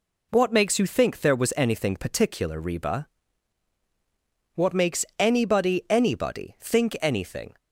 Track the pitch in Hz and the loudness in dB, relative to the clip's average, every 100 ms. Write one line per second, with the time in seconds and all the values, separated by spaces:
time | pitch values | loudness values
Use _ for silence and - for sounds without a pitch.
0 | _ _ _ 226 247 220 208 - 190 - | _ _ _ 2 4 2 2 0 0 2
1 | 233 - 151 127 123 - 123 110 101 92 | 0 2 2 2 0 0 0 0 -2 -4
2 | - - 220 - 82 78 85 85 76 107 | -6 -2 -2 0 -6 -4 -6 -4 -4 -6
3 | 151 _ _ _ _ _ _ _ _ _ | -8 _ _ _ _ _ _ _ _ _
4 | _ _ _ _ _ - 180 180 175 - | _ _ _ _ _ -2 0 2 0 -2
5 | - - 208 240 220 208 185 180 - - | -8 0 2 2 2 2 2 -2 0 2
6 | 233 113 67 - - _ - 226 233 - | 2 0 -4 -6 -14 _ 0 0 2 -2
7 | 156 113 90 71 55 - _ | -2 -2 -4 -10 -14 -18 _